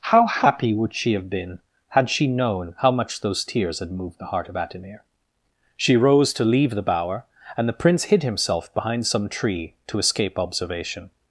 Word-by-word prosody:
how 230 +1 +6
happy 135 - +2
would 110 +1 -2
she 115 - 0
have 95 -2 -5
been 90 -2 -7 0.3
had 135 -3 +3
she 150 - +2
known 110 -10 -2
how 130 - +5
much 120 -3 -3
those - - -2
tears - - -2
had 85 - -9
moved 90 -2 -9
the - - -12
heart - - -5
of - - -15
Atimir! 95 +3 -8 0.7
She 130 - +4
rose 140 +3 +6
to 120 - -1
leave 125 +1 +3
the 105 - -2
bower, 95 +7 -2 0.3
and 115 - -1
the 115 - -1
Prince 170 +8 +3
hid 210 -5 +4
himself 100 -8 -2
behind 115 +1 -3
some 100 -1 0
tree 90 -8 -4
to - - -4
escape - - +1
observation. - - -5
115 Hz, 190 wpm, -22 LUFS, 95-130 Hz, 0.7 s, how